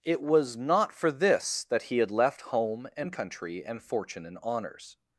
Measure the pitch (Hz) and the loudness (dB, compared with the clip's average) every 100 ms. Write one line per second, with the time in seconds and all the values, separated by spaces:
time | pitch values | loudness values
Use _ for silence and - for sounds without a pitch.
0 | 165 165 147 156 131 117 135 185 214 - | 0 -2 4 4 4 -4 2 2 2 0
1 | 165 135 196 104 - - - 113 - 120 | -2 2 4 4 2 -6 -2 -2 0 2
2 | 104 107 131 - - 120 113 110 127 - | 2 4 2 2 -4 -2 0 -4 -10 -8
3 | 180 180 98 - 87 90 - - - 117 | -8 -6 -8 -8 -8 -8 -8 -12 -4 -4
4 | 92 92 85 90 113 120 98 - - - | -4 -12 -12 -8 -4 -4 -6 -12 -20 -20
5 | _ | _